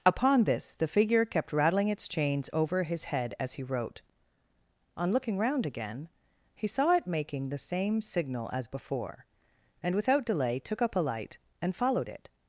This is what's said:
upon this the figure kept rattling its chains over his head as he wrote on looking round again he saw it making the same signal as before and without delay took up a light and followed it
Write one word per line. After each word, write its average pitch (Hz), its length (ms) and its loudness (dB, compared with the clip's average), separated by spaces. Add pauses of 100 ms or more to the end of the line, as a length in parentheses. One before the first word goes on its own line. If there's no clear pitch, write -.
upon 247 420 6
this 123 280 0
the 160 140 0
figure 220 380 4
kept 175 280 -4
rattling 170 340 2
its 208 200 -2
chains 143 440 0
over 160 320 0
his 165 220 -2
head 123 340 -2
as 127 140 -4
he 139 100 -8
wrote 127 380 -4 (960)
on 175 140 0
looking 226 260 0
round 240 280 0
again 123 440 -6 (460)
he - 120 -4
saw 302 260 2
it 349 140 2
making 147 440 -2
the 143 80 -2
same 202 420 0
signal 131 520 -2
as 127 140 -2
before 120 600 -6 (560)
and 180 120 -2
without 254 300 2
delay 131 340 0
took - 220 -6
up 233 160 0
a 185 40 4
light 117 380 -2 (220)
and 180 160 -2
followed 233 320 0
it - 220 -14 (180)